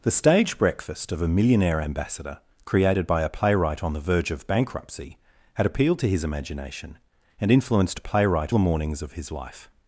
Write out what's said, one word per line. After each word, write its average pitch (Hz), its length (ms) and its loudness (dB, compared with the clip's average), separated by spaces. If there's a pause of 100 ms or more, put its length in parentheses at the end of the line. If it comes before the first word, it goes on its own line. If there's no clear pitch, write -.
The 123 80 0
stage 190 460 4
breakfast - 540 -2
of 82 100 -4
a 85 60 2
millionaire 92 520 4
ambassador 73 600 -8 (260)
created 95 400 2
by 82 160 2
a 78 80 0
playwright 92 540 0
on 80 100 -2
the 76 60 -4
verge 85 320 0
of 76 160 -8
bankruptcy - 720 -6 (340)
had 101 140 0
appealed 156 320 0
to 113 100 0
his 90 140 0
imagination 71 720 -8 (420)
and 101 120 2
influenced 113 500 2
playwright 95 540 0
the 117 80 2
mornings 78 420 0
of 78 120 -10
his 76 180 -10
life. - 400 -14 (160)